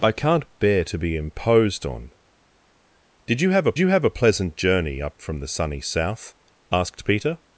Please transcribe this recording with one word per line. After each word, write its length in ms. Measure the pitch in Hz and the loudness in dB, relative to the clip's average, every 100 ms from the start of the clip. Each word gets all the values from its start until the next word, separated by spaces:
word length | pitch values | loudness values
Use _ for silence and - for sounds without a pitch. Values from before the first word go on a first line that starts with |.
I 80 | 110 | 2
can't 340 | - 151 165 - _ | 2 0 0 -2 _
bear 260 | 104 98 | 2 2
to 120 | 80 85 | 0 -4
be 180 | 85 | -4
imposed 720 | 80 76 - 113 117 110 - | -4 -6 -4 4 4 4 -2
on." 240 | 71 60 58 _ _ _ _ _ _ _ _ _ _ _ - | -8 -10 -14 _ _ _ _ _ _ _ _ _ _ _ -6
"Did 120 | 120 | 0
you 120 | 185 | 2
have 160 | 196 151 | 2 2
a 120 | 143 | 2
you 120 | 185 | 2
have 160 | 190 | 2
a 120 | 139 - | 0 2
pleasant 400 | 117 - 90 - | 2 2 -2 0
journey 460 | 92 92 80 67 | 2 2 0 -4
up 180 | 73 _ | -8 _
from 200 | - 76 | -8 -8
the 80 | 69 | -8
sunny 320 | - 78 71 | -4 -4 -4
South?" 560 | - 82 80 110 - _ _ _ _ | -4 -2 -2 -4 -14 _ _ _ _
asked 340 | 90 87 - | -2 -2 -4
Peter. 340 | - 104 147 165 _ | -2 0 -2 -6 _